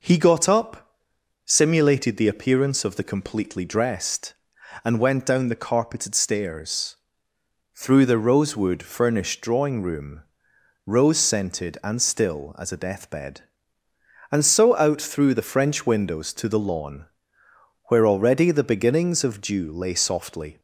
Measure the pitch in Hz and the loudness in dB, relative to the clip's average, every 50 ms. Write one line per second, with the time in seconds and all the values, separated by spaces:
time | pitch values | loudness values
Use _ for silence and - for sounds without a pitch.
0 | - - 175 160 151 175 165 160 - - 196 226 226 - - - _ _ _ _ | 4 2 2 6 6 6 6 6 4 2 2 2 2 -2 -14 -20 _ _ _ _
1 | _ _ _ _ _ _ _ _ _ - - - 156 151 165 160 147 143 143 131 | _ _ _ _ _ _ _ _ _ -2 2 2 4 4 4 4 4 4 4 2
2 | - 127 107 - 113 104 101 - - 131 127 127 135 139 135 - - - - - | 0 -4 0 2 0 0 0 0 0 0 2 2 2 0 -2 -4 -4 -4 -4 -6
3 | - - - 98 - - - 110 98 - - 95 90 - - 110 117 127 104 90 | -6 -4 -6 -6 -6 -6 -6 -6 -6 -4 -6 -8 -8 -2 -2 -2 0 -2 -4 -6
4 | - - - - - - _ _ _ _ _ _ - - - - _ 117 120 110 | -6 -6 -6 -8 -10 -14 _ _ _ _ _ _ -20 -20 -20 -6 _ -2 0 2
5 | 120 131 135 131 123 - 127 131 131 120 113 - - - 120 117 117 - - 113 | 2 2 2 0 0 0 0 0 0 -2 -4 -6 -4 -2 -2 -2 -2 -4 -8 -10
6 | - 196 - - - - 107 104 104 87 80 78 80 - - - - - - _ | -8 -4 -2 -2 -2 0 -2 -4 -4 -6 -8 -10 -10 -8 -6 -6 -6 -8 -10 _
7 | _ _ _ _ _ _ _ _ _ _ _ _ _ _ _ - - - 131 135 | _ _ _ _ _ _ _ _ _ _ _ _ _ _ _ -12 0 4 6 6
8 | 135 123 120 113 107 120 131 143 151 147 - 107 98 92 90 - - - - - | 6 4 2 2 2 2 4 4 2 0 -2 -2 0 0 -2 -4 -6 -16 -4 -2
9 | 120 120 117 101 90 - - - - 113 117 131 143 143 131 113 92 90 82 73 | 0 0 0 -2 -4 -4 -8 -8 -4 -4 -2 -2 -2 -2 -4 -6 -6 -6 -6 -8
10 | 71 71 71 78 - _ _ _ _ _ _ _ _ _ _ _ _ - 104 120 | -10 -14 -16 -18 -20 _ _ _ _ _ _ _ _ _ _ _ _ 0 2 4
11 | 139 151 160 156 - - 113 104 95 90 - - 92 85 78 - - 101 110 123 | 4 4 2 2 0 0 0 -2 -4 -6 -6 -8 -8 -8 -10 -8 -8 -6 -2 -2
12 | - - - - 113 92 78 73 69 73 - - 87 - 92 82 - 90 98 - | -2 -2 0 0 0 -2 -2 -6 -10 -14 -14 -12 -10 -10 -8 -8 -8 -8 -8 -10
13 | - _ - 76 69 69 71 - _ _ _ _ _ _ _ _ _ _ _ _ | -12 _ -10 -10 -10 -12 -14 -16 _ _ _ _ _ _ _ _ _ _ _ _
14 | _ _ _ - - - - 147 147 - - - 220 240 240 - 156 151 151 143 | _ _ _ -20 -8 -2 -2 0 2 2 4 6 6 6 6 4 4 2 2 0
15 | - - - - 143 139 127 110 - - - 135 139 147 147 - - 123 113 107 | -6 -6 0 2 2 4 2 0 -2 0 0 2 2 2 0 -2 0 0 0 2
16 | 101 87 85 78 78 - - - - 107 107 107 104 98 85 80 73 71 71 71 | 0 -2 -4 -6 -8 -10 -8 -6 -4 -2 -2 -2 -2 -2 -4 -6 -8 -10 -14 -16
17 | 78 _ _ _ _ _ _ _ _ _ _ _ _ _ _ _ _ - 120 117 | -18 _ _ _ _ _ _ _ _ _ _ _ _ _ _ _ _ 2 4 4
18 | 110 107 101 95 104 120 131 123 170 175 156 147 120 - 117 95 110 120 135 165 | 6 4 4 4 4 2 4 4 4 2 2 0 0 0 -2 2 2 2 2 2
19 | 175 180 170 - - 127 107 104 - - 104 98 87 78 78 85 92 92 87 - | 0 0 -2 -2 -2 -4 -4 -6 -6 -4 -4 -4 -4 -6 -8 -6 -6 -4 -2 -2
20 | - - 95 85 - - - 85 78 76 76 _ | -2 -2 -2 -4 -6 -8 -12 -12 -12 -12 -14 _